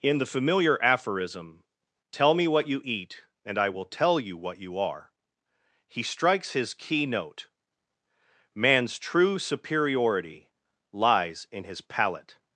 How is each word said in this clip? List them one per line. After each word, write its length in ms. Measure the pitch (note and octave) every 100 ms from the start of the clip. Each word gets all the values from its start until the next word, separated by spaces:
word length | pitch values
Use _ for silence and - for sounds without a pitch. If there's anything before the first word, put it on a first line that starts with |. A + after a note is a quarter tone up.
In 160 | C#3 D3
the 80 |
familiar 560 | B2+ C3 C#3 F#3+ E3 C#3
aphorism, 800 | A#2+ B2+ - F#2+ F2+ F#2 E2 E2 _ _ _ _ _
"Tell 220 | - C#3+
me 140 | E3+ E3+
what 200 | D3+ C#3+
you 140 | C3+
eat, 380 | C3 A2 F2+ - _ _
and 140 | G#2 G#2
I 100 | G2+
will 160 | F#2+
tell 340 | F#2 - E3 E3+
you 160 | G#2
what 220 | E2+ F2 F2+
you 220 | F#2 F2+
are", 320 | F#2+ D2 - _ _ _ _ _ _ _ _
he 140 | -
strikes 520 | A2+ - E3 G3 -
his 200 | C#3 A#2
key 320 | - - D3+
note; 440 | D3 A2 D#2+ - - _ _ _ _ _ _ _ _ _ _
man's 420 | G#2 B2 C3 A#2+ -
true 400 | - E3+ F#3+ F#3+
superiority 1120 | - C3+ - D#3 D3 C3 A#2 G2 E2 D#2 _ _ _ _ _
lies 540 | G2+ A2+ G#2+ F2 E2 -
in 140 | G#2
his 160 | F#2 F2+
palate! 560 | - - G#2 E2 - - _